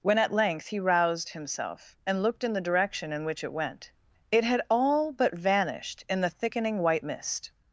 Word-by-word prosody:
When 210 +2 +4
at 220 -2 +3
length 210 -8 +1
he 210 - -4
roused 170 -3 +3
himself, 150 -3 -7
and 190 0 +1
looked 230 +3 0
in 235 -2 0
the 195 - -1
direction 180 -3 0
in 150 +1 -4
which 155 -1 -4
it - - -6
went, - - -5 0.4
it 225 +1 +6
had 245 +1 +2
all 285 +7 +3
but 255 -6 +2
vanished 195 +2 0
in 190 -1 0
the 180 - +2
thickening 225 +2 -2
white 165 -2 +2
mist. - - -5
195 Hz, 195 wpm, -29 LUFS, 170-225 Hz, 0.4 s, it